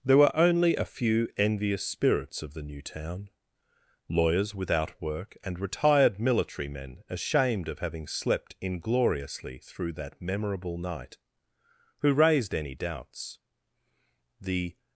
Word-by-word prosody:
There 135 +1 +7
were 145 0 +7
only 170 +1 +5
a - - -1
few 115 -1 0
envious 105 -1 +1
spirits - - 0
of 75 -1 -10
the 80 - -7
new 75 -1 -10
town, 85 +8 -8 0.8
lawyers 85 +5 +2
without 85 -5 -1
work 80 +6 -6
and 90 -3 -5
retired 135 +3 +4
military 115 - 0
men 65 -2 -11
ashamed 115 -10 +1
of - - -6
having 80 -2 -5
slept - - -2
ingloriously 90 - -1
through 85 -3 -6
that 75 -1 -9
memorable 95 -2 -3
night, 85 -8 -7 0.8
who 145 -1 +4
raised 150 - +5
any 75 -4 -4
doubts. - - -7 1.0
The 90 -2 -3
95 Hz, 130 wpm, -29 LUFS, 80-115 Hz, 1.0 s, There